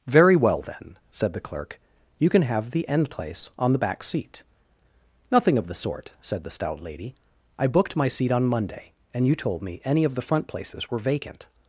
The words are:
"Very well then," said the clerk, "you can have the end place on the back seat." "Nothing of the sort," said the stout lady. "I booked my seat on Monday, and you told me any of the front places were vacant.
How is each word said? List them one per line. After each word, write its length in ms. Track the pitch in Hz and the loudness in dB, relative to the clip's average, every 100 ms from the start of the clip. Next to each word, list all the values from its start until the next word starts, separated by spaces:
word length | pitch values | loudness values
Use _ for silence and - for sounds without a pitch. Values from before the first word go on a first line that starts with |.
| - | 6
"Very 280 | 147 180 | 6 8
well 260 | 180 113 76 | 6 4 2
then," 360 | - - - - _ | -4 -14 -16 -20 _
said 220 | - 104 | -2 -2
the 80 | 87 | -2
clerk, 380 | - 73 73 - _ _ _ _ | -8 -10 -10 -14 _ _ _ _
"you 120 | 160 | 4
can 120 | 196 | 4
have 300 | 127 110 113 | 2 -2 -2
the 160 | 165 - | -4 0
end 240 | 147 151 | 0 0
place 400 | - 80 82 - - | -4 -8 -8 -8 0
on 140 | 123 | 2
the 80 | 131 | 2
back 240 | 107 - | 0 -2
seat." 400 | - 160 - - _ _ _ _ _ _ _ _ _ | -4 -4 -6 -16 _ _ _ _ _ _ _ _ _
"Nothing 260 | 247 - 127 | 2 4 2
of 80 | 85 | 0
the 80 | |
sort," 360 | 87 104 - - _ | -4 -4 -6 -12 _
said 220 | - 98 | -6 -6
the 80 | 80 | -4
stout 300 | - 80 78 | -4 -4 -6
lady. 340 | 85 76 110 - _ _ _ - | -10 -10 -12 -14 _ _ _ -2
"I 80 | 131 | 2
booked 280 | 151 196 | 2 2
my 120 | 160 135 | 0 2
seat 240 | - 127 | 2 2
on 140 | 123 | 2
Monday, 480 | 127 120 101 - - _ _ | 2 0 -2 -6 -16 _ _
and 140 | 123 127 | 0 2
you 80 | |
told 260 | 151 120 85 | 2 -2 -4
me 180 | 95 87 | -6 -8
any 200 | 131 156 | -2 0
of 120 | 151 | 0
the 80 | 127 | -2
front 240 | - 156 - | -2 -2 -2
places 440 | - - - - | -8 -8 -10 -6
were 100 | 117 | -4
vacant. 480 | 113 143 - - - _ | -2 -2 -6 -16 -20 _